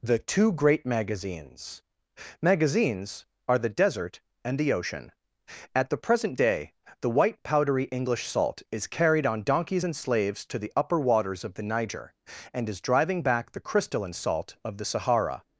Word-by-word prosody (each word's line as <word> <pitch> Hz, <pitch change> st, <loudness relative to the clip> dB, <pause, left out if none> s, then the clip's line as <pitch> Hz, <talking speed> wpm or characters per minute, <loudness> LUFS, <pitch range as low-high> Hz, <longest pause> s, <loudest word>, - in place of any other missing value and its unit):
The 120 Hz, 0 st, +3 dB
two 210 Hz, -, +3 dB
great 150 Hz, -2 st, +4 dB
magazines 100 Hz, -, -5 dB, 0.6 s
magazines 155 Hz, -, +2 dB, 0.2 s
are 125 Hz, 0 st, +4 dB
the 115 Hz, -1 st, -1 dB
desert 105 Hz, -, 0 dB, 0.2 s
and 125 Hz, +3 st, -2 dB
the 150 Hz, -1 st, +2 dB
ocean. 90 Hz, -, -5 dB, 0.6 s
At 130 Hz, 0 st, +2 dB
the -, -, -2 dB
present 230 Hz, -, +1 dB
day -, -, +2 dB, 0.3 s
the 120 Hz, -, 0 dB
white, 150 Hz, -, +2 dB
powdery 140 Hz, -3 st, +2 dB
English 125 Hz, -2 st, -2 dB
salt -, -, -1 dB
is 110 Hz, -2 st, -4 dB
carried 155 Hz, -3 st, +3 dB
on 110 Hz, -5 st, 0 dB
donkeys 180 Hz, -, +1 dB
and 170 Hz, -5 st, -2 dB
slaves 105 Hz, -5 st, -1 dB
to 120 Hz, -, -3 dB
the 105 Hz, 0 st, -7 dB
upper 150 Hz, +4 st, +2 dB
waters 110 Hz, -, +1 dB
of 105 Hz, -4 st, -9 dB
the 105 Hz, -, -8 dB
Niger, 110 Hz, 0 st, -4 dB, 0.4 s
and 120 Hz, -3 st, -4 dB
is 100 Hz, -4 st, -6 dB
driving 160 Hz, -, +2 dB
back 120 Hz, -3 st, +1 dB
the -, -, -11 dB
crystalline 105 Hz, -, -1 dB
salt -, -, -4 dB
of 110 Hz, -3 st, -7 dB
the 105 Hz, -, -7 dB
Sahara. -, -, 0 dB
125 Hz, 165 wpm, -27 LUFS, 105-150 Hz, 0.6 s, great